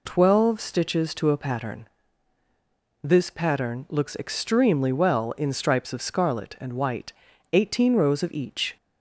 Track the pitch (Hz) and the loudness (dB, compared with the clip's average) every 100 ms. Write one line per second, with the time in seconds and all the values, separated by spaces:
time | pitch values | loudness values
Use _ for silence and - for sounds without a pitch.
0 | - - 180 208 226 220 - - 165 165 | -4 2 4 6 2 0 -4 -2 0 -2
1 | 160 - 151 147 139 120 110 - 113 _ | -2 0 0 0 -2 -4 -6 -12 -16 _
2 | _ _ _ _ _ _ _ _ _ _ | _ _ _ _ _ _ _ _ _ _
3 | 143 180 180 - 165 139 123 123 - 147 | 2 2 2 -4 -2 0 -2 -6 -4 -4
4 | 139 - - - - 226 254 147 131 131 | -4 -6 -10 -10 0 4 4 4 2 2
5 | 180 123 117 - 147 131 - 127 - 123 | 2 2 -2 -4 -4 -2 0 0 -2 -8
6 | - - 175 117 101 - 131 120 139 120 | -4 0 0 -2 -6 -12 -8 -4 -4 -4
7 | - _ _ _ _ 180 208 - 247 240 | -10 _ _ _ _ 0 2 2 4 4
8 | 147 143 175 - 123 - - - _ _ | 4 2 -2 -6 -8 -6 -8 -8 _ _